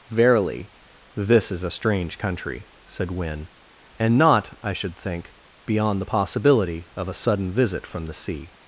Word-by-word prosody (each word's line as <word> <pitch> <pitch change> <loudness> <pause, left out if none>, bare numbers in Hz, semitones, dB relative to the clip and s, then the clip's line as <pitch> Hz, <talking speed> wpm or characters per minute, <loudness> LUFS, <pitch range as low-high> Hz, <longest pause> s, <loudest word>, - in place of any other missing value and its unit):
"Verily, 115 -2 +3 0.4
this 105 +1 +4
is 90 -1 -5
a 90 - -3
strange 95 -7 -1
country," 95 -5 -5 0.2
said 90 0 -6
Wynne, 80 -4 -6 0.5
"and 115 +1 +4
not, 135 -9 +5
I 100 - -2
should 90 -2 -5
think, 85 -2 -8 0.3
beyond 110 -2 0
the - - -4
possibility 100 - +2
of 95 0 -6
a - - -5
sudden 100 -4 0
visit 115 -3 0
from 85 -2 -8
the 80 - -9
sea." - - -7
100 Hz, 160 wpm, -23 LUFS, 90-110 Hz, 0.5 s, not